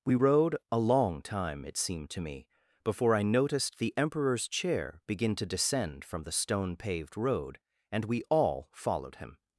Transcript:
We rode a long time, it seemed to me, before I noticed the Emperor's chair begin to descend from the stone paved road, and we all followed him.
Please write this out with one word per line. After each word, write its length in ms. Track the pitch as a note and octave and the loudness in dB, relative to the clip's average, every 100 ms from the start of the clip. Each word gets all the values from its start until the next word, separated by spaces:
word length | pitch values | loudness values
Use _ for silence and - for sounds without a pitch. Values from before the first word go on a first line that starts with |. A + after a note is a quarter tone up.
We 120 | - | 4
rode 420 | B2+ C3+ D3 D#3+ D#3 _ | 4 6 6 4 0 _
a 80 | A2+ | 2
long 420 | A2+ C3 G#2+ D2+ | 4 4 4 -2
time, 440 | - G#2 F2 C#2+ C#2 | -6 -4 -4 -6 -8
it 100 | - | -6
seemed 340 | - E2+ D2 | -4 -6 -8
to 100 | - | -8
me, 260 | D#2+ C#2 - _ _ _ - | -8 -8 -16 _ _ _ -4
before 280 | G#2 A#2+ | 2 2
I 80 | A2 | 4
noticed 580 | G#2 A#2+ C#3+ C#3 - - | 4 4 2 0 -4 -2
the 140 | A#2 - | -2 0
Emperor's 500 | D3+ D#3 C#3 A#2+ - | -2 0 -2 -2 -4
chair 540 | - F3+ B2+ C2+ - - | -4 -2 -2 -4 -10 -8
begin 280 | G2+ A2+ G2+ | -2 0 0
to 100 | F#2 | -4
descend 600 | F#2 - C#3 F2+ C#2+ - | -2 0 0 -2 -8 -10
from 180 | E2+ | -10
the 80 | D#2 | -4
stone 460 | - - G#2 F#2 E2+ | -4 -2 -2 -2 -4
paved 400 | G#2+ E2+ D2+ - | -4 -4 -6 -4
road, 420 | B2 G#2 C2+ - _ _ _ | -2 -2 -4 -12 _ _ _
and 140 | G#2+ G#2+ | -6 -2
we 180 | A#2+ - | -4 2
all 400 | D#3+ A2+ C2+ - | 2 2 -2 -10
followed 440 | - A#2+ E2+ C2+ - | -6 -2 -2 -6 -12
him. 240 | A#1+ C#2 _ | -14 -16 _